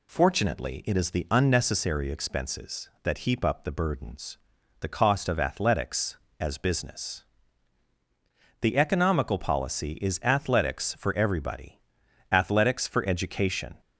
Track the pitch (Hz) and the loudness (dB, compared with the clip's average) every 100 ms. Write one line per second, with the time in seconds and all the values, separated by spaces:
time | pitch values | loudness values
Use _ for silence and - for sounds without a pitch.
0 | _ - 180 180 95 - 65 65 - 95 | _ 4 4 4 -2 -2 -6 -6 -2 0
1 | 90 90 - 117 139 127 - 104 90 76 | 0 -2 2 4 4 4 2 -2 0 -2
2 | 69 67 - 69 65 - - - - _ | -4 -6 -6 -6 -6 -10 -12 -14 -14 _
3 | - 76 - 123 80 - - 73 80 69 | -4 -2 -2 0 0 0 -6 -2 -2 -2
4 | 62 64 - - _ _ _ _ 87 - | -8 -12 -14 -16 _ _ _ _ -10 2
5 | 110 98 - 80 69 - 107 90 60 - | 4 4 0 0 -2 0 0 0 -2 -6
6 | - - _ _ 76 69 92 82 65 - | -6 -10 _ _ -6 -2 -2 -2 -6 -12
7 | - - _ _ _ _ _ _ _ _ | -14 -14 _ _ _ _ _ _ _ _
8 | _ _ _ _ _ _ 110 135 147 180 | _ _ _ _ _ _ 0 2 2 2
9 | 180 170 123 98 - 69 67 - 76 - | 4 2 2 0 0 -2 -2 -6 -6 -2
10 | 98 90 120 139 - 120 71 - - - | -2 -2 0 0 2 2 2 -4 -8 -4
11 | 101 - 107 87 69 53 - _ _ _ | -2 0 0 0 -4 -8 -14 _ _ _
12 | _ _ _ - - 104 110 127 - 123 | _ _ _ 2 4 4 4 2 -2 -2
13 | 98 87 92 - 95 - 60 - _ | 0 -2 -4 -2 -2 -2 -10 -16 _